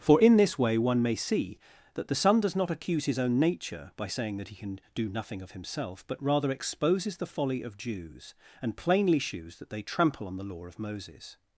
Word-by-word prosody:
For 150 Hz, 0 st, +8 dB
in 225 Hz, +3 st, +9 dB
this 205 Hz, -2 st, +5 dB
way 115 Hz, -4 st, +2 dB
one 120 Hz, +1 st, +3 dB
may 115 Hz, -2 st, +1 dB
see, -, -, -2 dB, 0.4 s
that -, -, -6 dB
the 140 Hz, -, -1 dB
Son 200 Hz, +9 st, +6 dB
does 200 Hz, -4 st, 0 dB
not 185 Hz, -2 st, 0 dB
accuse 160 Hz, -1 st, -2 dB
His 135 Hz, -3 st, 0 dB
Own 125 Hz, +1 st, +2 dB
Nature 170 Hz, +3 st, -1 dB
by -, -, -5 dB
saying 105 Hz, -2 st, -4 dB
that 100 Hz, -, -8 dB
He 105 Hz, -, -14 dB
can 95 Hz, -1 st, -9 dB, 0.2 s
do 115 Hz, -2 st, -2 dB
nothing 105 Hz, -1 st, -7 dB
of 95 Hz, -, -15 dB
Himself, 90 Hz, +1 st, -8 dB
but 130 Hz, +2 st, -7 dB
rather 145 Hz, -1 st, +2 dB
exposes 180 Hz, +8 st, 0 dB
the 175 Hz, -, -5 dB
folly 135 Hz, -5 st, -3 dB
of 115 Hz, -4 st, -11 dB
Jews, 95 Hz, -7 st, -9 dB, 0.3 s
and 110 Hz, -2 st, -3 dB
plainly 180 Hz, -, +4 dB
shews 85 Hz, -11 st, -7 dB
that -, -, -16 dB
they 105 Hz, 0 st, -7 dB
trample 150 Hz, -, 0 dB
on 95 Hz, -, -8 dB
the 95 Hz, -, -8 dB
law 90 Hz, -3 st, -10 dB
of 90 Hz, +2 st, -17 dB
Moses. 105 Hz, -3 st, -10 dB
125 Hz, 225 wpm, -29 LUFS, 100-160 Hz, 0.4 s, in